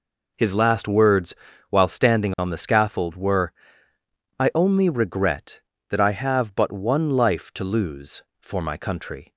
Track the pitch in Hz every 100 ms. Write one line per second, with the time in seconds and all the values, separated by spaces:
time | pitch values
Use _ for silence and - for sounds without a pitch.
0 | _ _ _ _ 110 98 117 113 - 104
1 | 110 98 87 - - - _ 98 92 -
2 | 120 113 101 95 90 85 - 110 107 -
3 | 87 87 98 98 90 _ _ _ _ _
4 | _ _ _ - 135 160 190 190 190 127
5 | 104 95 95 71 - - _ _ _ 98
6 | 101 98 135 131 110 110 107 101 104 147
7 | 160 131 117 85 - - 95 113 87 71
8 | 71 - _ _ - 95 80 76 - 87
9 | - 71 -